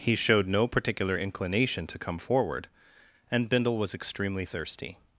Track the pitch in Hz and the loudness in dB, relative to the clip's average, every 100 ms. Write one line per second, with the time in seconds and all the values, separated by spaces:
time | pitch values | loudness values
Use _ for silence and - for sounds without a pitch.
0 | - 110 - 107 92 101 117 127 - 107 | 2 2 6 4 6 2 2 2 0 -2
1 | 95 92 98 - 90 101 127 - 80 - | 0 0 -2 -4 -2 0 0 -2 -6 -8
2 | - 85 - 131 98 65 - _ - - | -6 -6 0 0 0 -4 -10 _ -20 -20
3 | - _ _ 120 113 123 120 113 104 - | -20 _ _ 0 2 2 2 0 -2 -2
4 | - - 101 95 90 - 85 - - - | -6 -4 -2 -2 -4 -6 -6 -8 -10 -14
5 | _ | _